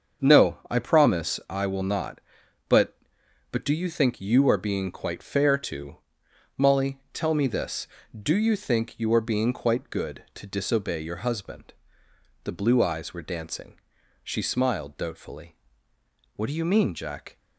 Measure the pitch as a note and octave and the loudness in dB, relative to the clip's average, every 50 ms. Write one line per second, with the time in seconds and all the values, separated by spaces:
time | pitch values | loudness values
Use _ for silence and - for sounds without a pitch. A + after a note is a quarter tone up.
0 | _ _ _ _ C3+ C3+ D3+ C3+ G2+ F2 E2 - _ - - A#2+ - - - D#3 | _ _ _ _ 6 8 8 8 8 6 2 -6 _ -4 -4 -4 0 4 4 6
1 | D3 B2 F#2+ E2+ D#2 - - - - - F#2 G2 G2+ G2 F#2+ F#2+ F#2+ F#2+ G2+ G2 | 6 6 4 2 -2 -4 -6 -6 -8 -8 -4 -4 -2 -2 -2 -2 -2 -2 -2 -2
2 | C#2+ A1 - - _ _ _ _ _ _ _ _ _ _ B2 A2+ G2+ - _ _ | -4 -6 -10 -16 _ _ _ _ _ _ _ _ _ _ 4 4 4 2 _ _
3 | _ _ _ _ _ _ _ _ _ _ - A#2+ - - D3+ D#3+ F3+ F3 D#3 - | _ _ _ _ _ _ _ _ _ _ -6 -4 -2 -2 -2 -2 -2 -6 0 0
4 | C#3+ B2+ - - F#2+ G2 A#2 C3 C#3 C3+ A2 F#2 F#2+ G#2 G2+ G2 F#2+ F#2+ - - | 0 0 0 -2 -2 4 4 4 6 6 2 2 0 -2 -2 0 -2 -4 -6 -4
5 | - F2+ E2+ - - - - C#3+ D3 D3 C#3 C#3 - - D2+ C#2+ C#2+ C#2 C#2 _ | -4 -4 -4 -6 -10 -2 0 2 2 4 2 0 -2 -6 -8 -8 -8 -10 -14 _
6 | _ _ _ _ _ _ _ _ _ _ _ - C3+ C#3 C#3 C#3 C3+ C#3 C3+ _ | _ _ _ _ _ _ _ _ _ _ _ 2 4 4 4 4 0 -2 -4 _
7 | _ _ - - E3 D#3+ D#3+ D3+ C#3+ B2 G#2 E2+ C#2+ - - - - _ - - | _ _ -8 -4 -2 0 0 2 0 0 0 -2 -4 -4 -6 -8 -8 _ -16 -20
8 | - _ - G#2+ G#2 C#3 E3+ G3+ A3 A3+ A3 G3+ - - B2 A2+ A2+ - - - | -20 _ -16 -8 -2 0 0 2 2 2 0 0 0 0 0 0 0 -4 -6 -4
9 | A2+ A2 A2+ A#2 A2 A2+ A2 G#2 A2 A#2 A#2+ - - A#2 A#2 A#2+ - _ - G2 | 0 2 2 2 2 2 0 0 0 0 -2 0 0 0 0 0 -4 _ -6 -4
10 | E2 D2+ D2 - - _ _ - - G2 - G2 F#2+ - A#2+ A2 G2+ - F2 D#2+ | -4 -4 -8 -14 -18 _ _ -16 -14 -6 -4 -4 -2 0 -2 -2 -2 -2 -6 -4
11 | D#2+ E2 E2+ F2 G2+ B2 A#2+ G#2 - - C2 D#2 - - _ _ _ _ _ _ | -4 -6 -8 -4 -4 -4 -4 -4 -8 -12 -14 -14 -16 -20 _ _ _ _ _ _
12 | _ _ _ _ _ _ _ _ _ G2+ F2+ - G2+ A2+ B2 B2 G2+ F2 D#2+ D#2+ | _ _ _ _ _ _ _ _ _ -10 -6 0 2 2 4 4 2 0 -2 -6
13 | D#2+ - - F2 D#2+ - F2 E2 E2 D#2+ - - - - - _ _ _ _ _ | -8 -10 -10 -10 -8 -6 -6 -6 -6 -8 -10 -12 -12 -16 -20 _ _ _ _ _
14 | _ _ _ _ _ - - A2+ G2 - - - C3 C3 G#2+ E2 D2 C#2+ - - | _ _ _ _ _ -6 -4 -2 -2 -2 0 0 0 0 0 -2 -6 -10 -8 -6
15 | F2+ E2 D#2 - - - C#2+ D2 E2 E2 _ _ _ _ _ _ _ _ _ _ | -6 -6 -6 -10 -14 -12 -12 -12 -14 -16 _ _ _ _ _ _ _ _ _ _
16 | _ _ _ _ _ _ _ - G#2+ B2+ D3 D#3+ D#3+ E3+ G3 A3 F#3 G#2+ E2 - | _ _ _ _ _ _ _ -6 -4 -4 -2 -4 -2 2 2 2 2 2 -2 -4
17 | D#2+ D2+ D2 D2 _ - - _ _ _ _ | -8 -8 -8 -10 _ -20 -20 _ _ _ _